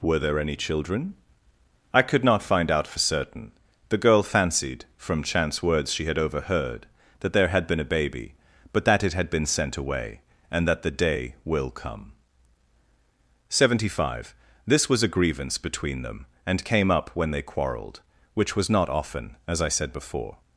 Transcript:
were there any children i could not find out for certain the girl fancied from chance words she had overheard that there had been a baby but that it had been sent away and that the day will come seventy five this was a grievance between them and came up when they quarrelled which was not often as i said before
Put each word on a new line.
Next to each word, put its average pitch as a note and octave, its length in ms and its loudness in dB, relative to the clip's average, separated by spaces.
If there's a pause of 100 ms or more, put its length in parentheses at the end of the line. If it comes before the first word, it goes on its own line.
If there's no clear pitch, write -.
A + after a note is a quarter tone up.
were D#2+ 180 2
there D2+ 200 0
any D2+ 160 -2
children F2+ 580 -4 (800)
i B2+ 80 8
could C3 220 2
not A#2 180 6
find F2 300 2
out D2+ 160 2
for - 120 -8
certain B1+ 540 -4 (380)
the A2 80 2
girl G#2+ 260 6
fancied E2 640 0 (100)
from D#2+ 280 -4
chance D#2+ 380 -2
words D#2+ 300 0
she D#2 140 -4
had D#2 120 -2
overheard C#2+ 680 -2 (340)
that F#2+ 140 -4
there F#2+ 160 4
had F2+ 180 0
been D#2+ 140 0
a D2 140 -2
baby C2 400 -4 (360)
but G#2+ 140 0
that G#2 180 4
it F#2 80 2
had F2 180 -2
been D#2 160 0
sent C#2+ 300 -2
away C2 460 -6 (280)
and E2+ 160 0
that E2 180 2
the D#2 80 -2
day C#2 520 -2
will C#2+ 280 -2
come G#1+ 420 -14 (1400)
seventy A2 540 2
five A#1+ 320 -6 (300)
this D3 220 4
was A#2 160 4
a G#2+ 40 2
grievance D#2 500 0
between C#2 440 -6
them A1 260 -12 (180)
and F#2 180 -2
came G2+ 260 2
up E2 240 2
when E2 180 0
they D2 100 -2
quarrelled A#1+ 580 -6 (360)
which G#2+ 200 0
was G2+ 140 0
not G2 180 4
often C2+ 480 -6 (120)
as E2+ 120 -2
i D#2 80 2
said D2 240 -2
before C2 460 -8 (180)